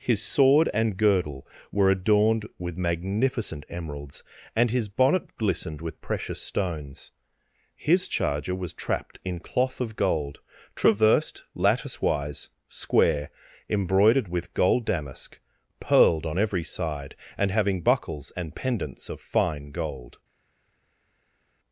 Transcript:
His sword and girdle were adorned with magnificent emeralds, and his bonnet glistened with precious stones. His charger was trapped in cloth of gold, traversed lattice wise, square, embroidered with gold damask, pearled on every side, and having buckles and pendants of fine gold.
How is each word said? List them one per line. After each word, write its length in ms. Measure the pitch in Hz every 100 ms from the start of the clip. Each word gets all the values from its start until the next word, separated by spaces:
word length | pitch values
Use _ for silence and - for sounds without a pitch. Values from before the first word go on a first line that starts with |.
His 200 | - 110
sword 440 | - - 135 143 -
and 240 | 104 113 95
girdle 480 | 107 95 76 67 - - -
were 180 | 101 95
adorned 560 | 95 92 104 107 113 110 _
with 200 | 98 85
magnificent 880 | 87 85 92 104 127 - - 73 -
emeralds, 560 | 90 80 73 71 - - - -
and 160 | 110 120
his 160 | 123 107
bonnet 500 | - 131 180 - -
glistened 440 | 107 85 80 76
with 200 | 82 -
precious 400 | - 104 - 85
stones. 720 | - 107 92 80 71 67 - _ _ _ _ _ _
His 320 | _ - 185 -
charger 480 | - 82 73 73
was 180 | 92 90
trapped 460 | - - 104 - -
in 160 | 92 87
cloth 400 | - - 131 -
of 160 | 117 107
gold, 420 | 95 82 71 - _ - - -
traversed 680 | 123 101 110 127 - - _
lattice 480 | - 98 110 - -
wise, 460 | 92 78 73 76 - _ _
square, 640 | - - 117 87 73 73 _ - - _
embroidered 600 | 101 90 95 104 127 95
with 240 | 87 -
gold 320 | - 92 123
damask, 560 | 110 85 71 64 - - _ _ _ _
pearled 440 | - 139 104 80
on 140 | 80 82
every 240 | 107 90
side, 540 | 82 - 82 73 69 - - -
and 140 | 98
having 300 | 107 101 95
buckles 500 | 82 131 - 76 71 -
and 180 | 82
pendants 540 | - 127 113 76 - -
of 100 | 78
fine 540 | - 113 90 76 71
gold. 460 | 82 78 67 60 - _ _ _ _ _ _ _ _ _ _ _ _ _ _ _